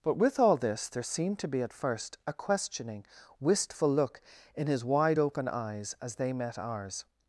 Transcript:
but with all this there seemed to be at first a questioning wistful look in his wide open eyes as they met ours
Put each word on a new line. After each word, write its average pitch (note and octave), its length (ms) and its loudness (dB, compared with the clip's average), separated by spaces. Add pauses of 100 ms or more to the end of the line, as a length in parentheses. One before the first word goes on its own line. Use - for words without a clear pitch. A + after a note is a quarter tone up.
but D3+ 140 2
with B3 220 2
all G#3+ 180 8
this A2 320 -2
there B2 140 -4
seemed F#3 360 -2
to - 80 -4
be C3+ 140 -2
at A#2 120 -4
first - 520 -4
a D3 80 -4
questioning A2+ 720 -4 (340)
wistful D#3+ 500 2
look C#3 320 2 (340)
in D3 120 -2
his C3+ 160 0
wide D3+ 360 4
open C#3+ 300 0
eyes G#2+ 520 -6
as A#2+ 160 -10
they C3 160 -2
met A#2+ 260 -4
ours G#2+ 460 -8 (240)